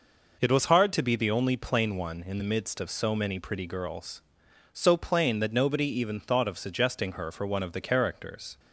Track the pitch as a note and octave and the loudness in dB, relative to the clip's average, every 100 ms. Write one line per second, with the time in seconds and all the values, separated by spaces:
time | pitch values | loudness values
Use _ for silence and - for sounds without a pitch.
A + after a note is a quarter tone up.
0 | _ _ _ _ A#2+ C3+ - E3+ G3+ - | _ _ _ _ 2 4 6 6 6 2
1 | A#2+ A#2 A2 A2+ C3 B2+ - A#2+ A2 F#2+ | 0 0 2 2 2 -2 0 2 2 -2
2 | E2+ E2+ F2+ G2+ G2 A2 - - F#2 - | -4 -6 -6 -4 0 -2 -2 -8 -8 -2
3 | A2 A2 G2+ F#2+ - F#2+ F2 F#2 F2+ E2+ | -2 0 -2 -4 -6 -6 -4 -6 -6 -8
4 | - - _ _ _ - _ - - E3+ | -12 -16 _ _ _ -20 _ 2 4 4
5 | - E3+ D3+ G#2+ A2 A#2 C#3 C#3+ D3 B2 | 2 2 2 2 0 2 2 2 0 0
6 | A2 G#2+ - B2+ A2 F2 G2+ F2 B2 - | -2 -4 0 0 2 -4 -8 0 0 0
7 | G2 F2+ E2 - G2+ G2 F#2 F#2 - B2+ | -4 -4 -8 -6 -4 -2 -2 -6 0 2
8 | G#2+ - - - - - _ | 2 -4 -14 -14 -16 -18 _